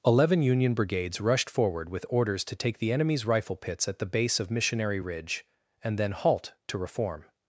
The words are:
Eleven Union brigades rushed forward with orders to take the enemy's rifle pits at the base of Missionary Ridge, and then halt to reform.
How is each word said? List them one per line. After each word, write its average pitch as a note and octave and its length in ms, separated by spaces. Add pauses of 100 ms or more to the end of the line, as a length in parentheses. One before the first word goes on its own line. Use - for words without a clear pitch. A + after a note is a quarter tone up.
Eleven D#3 380
Union B2+ 320
brigades F#2 480
rushed A#2+ 260
forward E2+ 400
with F2+ 220
orders G#2+ 340
to - 120
take A2+ 240
the A2 120
enemy's D3 360
rifle A2+ 280
pits - 320
at G2 120
the A2+ 60
base A2+ 340
of F#2+ 100
Missionary A2 500
Ridge, E2+ 460 (400)
and G#2+ 160
then G2+ 120
halt - 420 (140)
to - 100
reform. F2+ 520 (180)